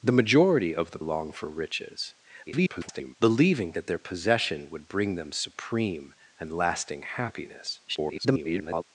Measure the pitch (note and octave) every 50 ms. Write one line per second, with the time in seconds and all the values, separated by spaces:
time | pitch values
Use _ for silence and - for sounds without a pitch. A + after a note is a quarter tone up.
0 | - A#2 B2 B2 A#2 G#2+ A#2 D3 F3+ F#3+ F3 C3+ F#2+ E2 D#2 E2 E2+ - - D#2
1 | D#2+ D#2+ D#2 D#2+ D#2 D2+ D2+ - - D#2 D#2 D#2+ D#2 D2 - - - - - -
2 | - - - _ _ - - - - D#2 - - F#3 - - - D#2+ - - -
3 | C#2 B1+ B1+ _ A2+ A2+ A2+ A#2 D#3 F#3+ F3 B2+ F#2+ E2 D#2 F2 - - F2 E2
4 | _ - F#2 F2 E2+ G#2+ A#2 A2+ - - E2 D2 C#2+ C#2+ D#2+ D2+ D2 _ - G2
5 | G#2 G2+ F#2 E2+ D#2 D2+ D2 - - - _ - - - A#2+ A2+ A2+ G2+ F2 D2
6 | C#2 C2+ - _ - _ _ _ E2+ D#2 D#2+ E2+ F2 E2+ E2+ - - - D2+ C#2+
7 | C#2+ - - - B2 A#2 - - D2 C#2+ - - - - - - _ - - -
8 | D2+ D2+ - - - - C3+ - - D#3+ E2 G2 D#2+ E2 F2 E2 - _